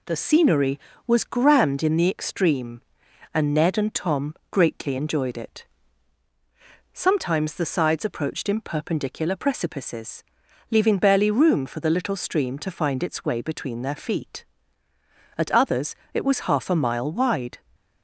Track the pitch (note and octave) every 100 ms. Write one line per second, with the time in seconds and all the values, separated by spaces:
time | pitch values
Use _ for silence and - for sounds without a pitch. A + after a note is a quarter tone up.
0 | - D#3+ - D#4 D4+ D3 C3+ C#3 - -
1 | - A#3 - B3 C4+ C#4+ D#3 C#3 D#3 D#3+
2 | F3 - - - F#3 C3+ A#2+ A#2+ _ _
3 | _ _ - D#3+ D3 D3 E3+ G3+ G#3+ -
4 | F3+ C#3+ D3 - _ G#3 E3 _ - C3
5 | D#3 D3 C3 A#2+ - - - _ _ _
6 | _ _ _ _ _ _ - - _ -
7 | F4+ G4+ - D#3+ D3+ - E3+ - D#3 D#3+
8 | G#3 - D3 - - G#3+ - D#3 - D#3+
9 | C#3 - D#3+ F#3+ C#4 - E3 C#3+ - A#2
10 | A2 - _ _ _ _ _ A3 G#3 G3+
11 | G3+ G3 G#3 G#3+ D#4+ F#3+ C3 E3 D#3+ E3+
12 | - G3 - D#3+ B2+ C3+ F#3+ - D3+ C3
13 | D3 - - A#2+ A#2+ D#3 C#3 A#2 C3 C#3+
14 | - F#3 - - _ _ _ _ _ _
15 | _ _ _ - - A3 C4+ B2+ D3+ -
16 | _ - C4+ C4+ - C#3+ - F3 B2+ A#2+
17 | C3+ F3+ C4 D#3+ B2 - _ _ _ _